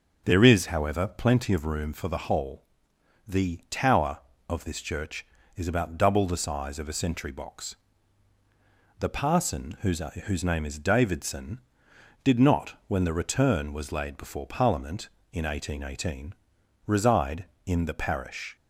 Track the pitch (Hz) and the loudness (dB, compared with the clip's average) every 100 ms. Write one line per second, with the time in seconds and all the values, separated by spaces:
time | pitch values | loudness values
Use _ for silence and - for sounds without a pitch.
0 | _ _ - 92 127 104 - 80 76 76 | _ _ 2 8 10 8 4 -2 -2 -2
1 | 98 - 117 123 - 90 78 78 76 76 | -4 0 2 2 2 0 0 -4 -4 -6
2 | 90 80 - 90 67 67 _ _ _ _ | -6 -6 -2 -2 -2 -12 _ _ _ _
3 | _ _ - 95 92 85 _ - 135 107 | _ _ -4 0 0 -4 _ -2 2 4
4 | 71 73 _ _ - 82 - 76 - 76 | 2 -6 _ _ -8 -6 -6 -10 -6 -8
5 | 76 - - _ _ - 85 85 80 82 | -6 -12 -16 _ _ -8 -4 -2 -4 2
6 | 101 101 95 87 - 73 69 71 76 78 | 4 4 2 -2 -4 -6 -6 -8 -8 -4
7 | 90 80 76 69 67 - - - _ _ | -2 -4 -8 -10 -14 -12 -14 -14 _ _
8 | _ _ _ _ _ _ _ _ _ _ | _ _ _ _ _ _ _ _ _ _
9 | 92 - 143 175 - 71 65 - 101 80 | -6 -2 2 2 2 -6 -8 -4 -2 -2
10 | 76 - - 90 90 82 76 73 78 113 | -4 -8 -4 -2 0 0 -2 -4 2 4
11 | 113 78 - 69 67 120 _ _ _ - | 4 0 -6 -10 -10 -12 _ _ _ -20
12 | - _ - 120 139 92 - - _ 98 | -20 _ 2 6 6 6 0 -18 _ 0
13 | 87 82 - - 135 90 73 73 71 78 | 2 0 -2 2 2 2 -2 -8 -6 -6
14 | 73 67 - 73 69 - 123 76 67 95 | -6 -10 -12 -10 -10 0 2 2 -4 -10
15 | - _ _ 87 80 73 - 71 69 67 | -12 _ _ -6 -4 -6 -6 -8 -8 -6
16 | 85 67 76 - _ _ _ _ - 104 | -6 -6 -12 -16 _ _ _ _ -2 2
17 | 117 110 69 78 - _ - 87 80 76 | 4 4 0 -6 -12 _ -2 0 0 -4
18 | - 73 64 - - - | -4 -4 -6 -12 -14 -16